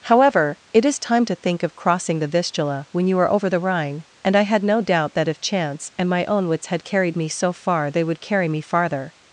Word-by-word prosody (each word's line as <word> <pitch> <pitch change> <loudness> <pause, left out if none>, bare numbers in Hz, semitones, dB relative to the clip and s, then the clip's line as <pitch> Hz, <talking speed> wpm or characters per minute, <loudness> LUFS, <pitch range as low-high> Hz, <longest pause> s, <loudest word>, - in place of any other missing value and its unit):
However, 235 - +5
it 225 +1 +7
is 290 -1 +2
time 235 0 +2
to 190 -5 -3
think 175 0 -3
of 170 -2 -3
crossing 175 -2 0
the 155 - -2
Vistula 150 -3 -2
when 180 +1 0
you 185 -1 +2
are 175 - +3
over 205 -2 +2
the 185 -1 +1
Rhine, 165 -4 -3 0.2
and 190 +1 +2
I 200 - +7
had 210 0 +1
no 210 +3 +3
doubt 170 -7 +1
that 160 0 0
if 160 -2 -2
chance 155 -7 -3
and 180 -1 0
my 180 -1 +1
own 205 -3 0
wits 160 -1 -2
had 175 -3 -4
carried 185 -4 0
me 160 -2 -2
so 180 +4 -1
far 170 -4 -2
they 165 +3 0
would 165 0 -4
carry 195 -5 0
me 155 -1 -3
farther. 155 -3 -2
175 Hz, 245 wpm, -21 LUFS, 160-195 Hz, 0.2 s, it